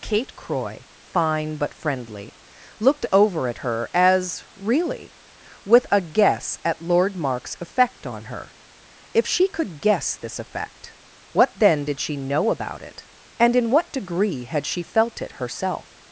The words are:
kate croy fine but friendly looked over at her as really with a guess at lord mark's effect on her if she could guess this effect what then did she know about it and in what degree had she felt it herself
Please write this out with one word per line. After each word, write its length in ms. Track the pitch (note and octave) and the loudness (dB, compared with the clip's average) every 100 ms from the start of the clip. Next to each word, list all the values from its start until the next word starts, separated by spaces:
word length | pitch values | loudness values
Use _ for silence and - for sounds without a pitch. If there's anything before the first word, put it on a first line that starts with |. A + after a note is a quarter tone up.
kate 340 | - G#3+ C4+ | -2 -2 -2
croy 520 | - - C#3 G#2+ G#2+ - - | -14 -6 -6 -6 -10 -20 -20
fine 580 | - F#3 D#3+ D#3 D#3 D3+ | -4 0 0 0 -4 -4
but 160 | C#3+ | -6
friendly 640 | - D#3 C3 A2+ G#2 G2+ - - - - - | -4 -4 -4 -8 -12 -12 -16 -20 -20 -20 0
looked 260 | A3+ - A#3+ | 0 2 2
over 340 | G3 G#3 F3 B2+ | 4 4 2 -4
at 120 | A#2+ | -2
her 340 | C3 A2+ A#2 | -4 -2 -2
as 540 | F3 F#3 F#3 F#3 - - | 2 4 4 0 -10 -16
really 600 | - G3 C4+ F4 - - - - - - - | -8 0 0 0 -6 -10 -20 -20 -20 -20 -18
with 200 | F#3+ A#3+ - | 4 4 6
a 100 | G3+ | 0
guess 560 | E3+ D#3 F#3+ A#2 - - | 2 2 2 2 -6 -6
at 180 | E3+ - | -4 -4
lord 360 | E3+ F3 F#3+ F#3 | 2 2 2 0
mark's 400 | C#3+ B2 - - | -2 -2 -6 -12
effect 480 | E3+ - B3 - B2+ | -6 0 0 0 -10
on 180 | A2 | -10
her 300 | A2 A2 - - - - - - - | -10 -12 -12 -20 -20 -20 -20 -20 -2
if 140 | A3+ - | 0 0
she 200 | - F#4+ | 0 0
could 340 | - A#3 D3+ | 0 -6 -2
guess 360 | G#3 F3+ - - | 0 0 -2 -8
this 220 | A#2+ - | -10 -10
effect 560 | A2+ - E2+ - - - - - - | -10 -8 -10 -12 -20 -20 -20 -20 -4
what 280 | F3 B3+ - | 2 2 4
then 260 | G#3 D3+ | 4 4
did 160 | C#3+ C#3 | -2 -6
she 160 | - C#3+ | -6 -6
know 340 | C3+ C#3+ G#3+ | -2 0 0
about 320 | C#3 A2 D2+ | -2 -4 -10
it 240 | D2+ - - - - - | -14 -18 -20 -20 -20 2
and 160 | A#3+ B3 | 4 4
in 160 | A#3 | 4
what 200 | C4+ - | 2 0
degree 520 | C4+ F#3+ F3 G#3 C3+ | -8 -4 -2 0 -2
had 240 | A#2+ D3 - | -4 -4 -4
she 160 | - | -8
felt 360 | E3 A3 A#3 - | 0 0 0 -2
it 140 | - | -12
herself 680 | - B2 - F#3+ E3+ - - - | -6 -8 -4 -4 -4 -8 -20 -20